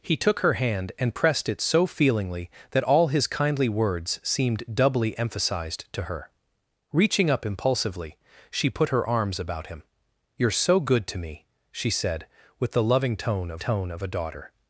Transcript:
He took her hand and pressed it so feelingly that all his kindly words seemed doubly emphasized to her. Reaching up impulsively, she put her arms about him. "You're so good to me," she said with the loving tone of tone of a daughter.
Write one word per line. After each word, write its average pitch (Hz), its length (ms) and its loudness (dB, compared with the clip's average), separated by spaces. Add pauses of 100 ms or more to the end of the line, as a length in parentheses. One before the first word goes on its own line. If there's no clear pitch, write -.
He - 160 0
took - 220 2
her 160 140 2
hand 101 440 -2
and 120 160 0
pressed - 340 2
it 107 140 -2
so 170 240 2
feelingly 101 640 0 (220)
that - 120 2
all 151 260 4
his 135 180 2
kindly 143 420 0
words 101 540 0
seemed 120 400 0 (100)
doubly 123 440 2
emphasized 95 760 -4
to 92 100 -4
her. 85 260 -8 (640)
Reaching 185 380 2
up 131 160 0
impulsively, 95 720 -2 (320)
she - 200 -2
put 147 200 0
her 127 180 2
arms 104 320 0
about 82 280 -6
him. 80 160 -12 (540)
"You're 120 140 4
so 180 280 4
good 123 280 2
to - 100 -8
me," 80 280 -10 (260)
she - 200 -4
said 85 340 -2 (340)
with 120 120 -2
the 117 120 2
loving 123 320 2
tone 95 360 -2
of 82 120 -10
tone 95 340 -2
of 87 120 -6
a 95 40 -4
daughter. 80 440 -6 (180)